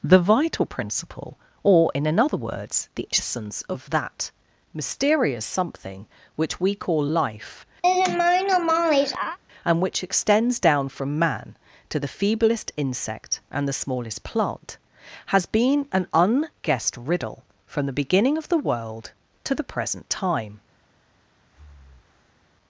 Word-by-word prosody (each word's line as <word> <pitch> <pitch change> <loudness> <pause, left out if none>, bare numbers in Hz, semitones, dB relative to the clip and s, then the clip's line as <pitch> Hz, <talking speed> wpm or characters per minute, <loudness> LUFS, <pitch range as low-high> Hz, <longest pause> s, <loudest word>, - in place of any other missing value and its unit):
The 185 +1 +8
Vital 220 - +3
Principle - - -6 0.3
or, 170 -5 +7
in 140 +3 -1
another 225 - +3
words, - - -3
the - - -6
essence 105 -4 -1
of - - -8
that - - -2 0.4
mysterious 155 - +1
Something 105 - -5 0.3
which 160 +2 -2
we 195 +2 +1
call 160 -6 0
Life, 145 -8 -3 2.0
and 170 +1 +2
which 185 0 -1
extends 220 +6 +3
down 140 -3 +4
from 140 +3 -4
Man 165 -4 -1 0.3
to 150 - -2
the 140 - -4
feeblest 220 +4 +1
insect 125 -6 -3
and 140 0 -2
the 140 - -2
smallest 125 -6 -4
plant - - -4 0.5
has 195 -3 +3
been 270 +5 +2
an 190 -1 +1
unguessed 175 - +2
riddle 160 +9 -4 0.2
from 145 -2 -3
the 135 +1 -4
beginning 200 - +3
of 320 - -7
the 340 -2 +3
world 115 - -4 0.3
to - - 0
the - - -3
present - - -5
time. 105 -1 -2
165 Hz, 120 wpm, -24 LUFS, 135-210 Hz, 2.0 s, The